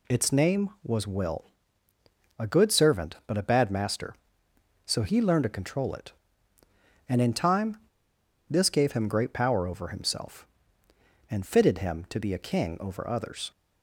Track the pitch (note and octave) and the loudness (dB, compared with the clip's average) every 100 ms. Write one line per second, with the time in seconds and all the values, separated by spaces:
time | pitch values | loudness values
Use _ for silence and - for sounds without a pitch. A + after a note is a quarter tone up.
0 | _ B2 - C#3 E3 G3 G3+ - - A2 | _ 0 2 4 4 2 -2 -6 -4 -2
1 | G2+ F#2+ F2 D#2+ _ _ _ _ _ _ | -2 -2 -2 -4 _ _ _ _ _ _
2 | _ _ _ - A2 D#3+ G#3+ - D3+ G2+ | _ _ _ -8 0 4 4 6 4 4
3 | D#2 - - G#2 G2 B2 G#2+ G2 G2+ - | -4 -10 -6 -4 2 2 2 0 -2 -6
4 | - - _ _ _ _ _ _ - - | -10 -14 _ _ _ _ _ _ -4 -2
5 | G2 A3+ G#3+ E3 A#2+ - F#2 - B2 - | 2 2 4 2 2 -4 -6 -4 -4 -6
6 | - _ _ _ _ _ _ _ _ _ | -14 _ _ _ _ _ _ _ _ _
7 | - B2 B2 A2+ - F#3+ A3 G#3+ _ _ | -2 2 2 2 2 2 -2 -8 _ _
8 | _ _ _ _ _ D#3+ F#3 D3+ C#3+ B2 | _ _ _ _ _ 0 2 2 2 0
9 | G#2+ G#2+ B2 - B2 A2 F2+ F2 F2 F#2 | 0 0 -2 0 0 0 -2 -6 -8 -6
10 | - - - - - _ _ _ _ _ | -6 -6 -10 -16 -20 _ _ _ _ _
11 | _ _ _ G#2 F#2 A#3 G3+ G2 F#2 E2 | _ _ _ -6 0 4 4 2 -4 -4
12 | F2+ A2+ G#2 F2+ - F#3+ F2+ E2+ G2 F#2 | -6 -6 -4 -6 -4 -4 -2 -6 -8 -8
13 | - A#2+ - - - _ _ _ | -6 -6 -6 -10 -14 _ _ _